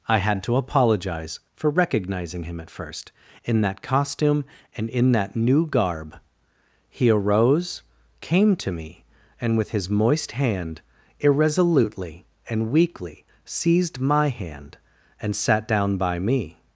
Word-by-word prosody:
I 110 - +4
had 100 -1 0
to 120 +4 0
apologize 105 - 0 0.2
for 155 - 0
recognizing 95 - -1
him 85 +1 -9
at 80 - -13
first - - -11 0.3
in 115 -2 +1
that 95 -2 -2
costume 140 +2 0 0.3
and 110 0 -4
in 125 +1 +3
that 100 -3 -1
new 130 +8 +3
garb. 85 - -2 0.7
He 120 - +1
arose, 115 - +2 0.4
came 195 +6 +3
to 95 - -4
me, 80 -1 -11 0.3
and 115 -2 0
with 110 - -2
his 100 -4 -3
moist 110 +9 +1
hand 95 - -2 0.4
irresolutely 145 - +2 0.2
and 110 0 -2
weakly 150 - 0 0.2
seized 170 -4 0
my 145 +3 +2
hand, 80 - -10 0.4
and 105 -1 -3
sat 110 0 +1
down 100 -3 +1
by 90 -2 -1
me. 115 +4 -2
110 Hz, 135 wpm, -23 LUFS, 95-140 Hz, 0.7 s, I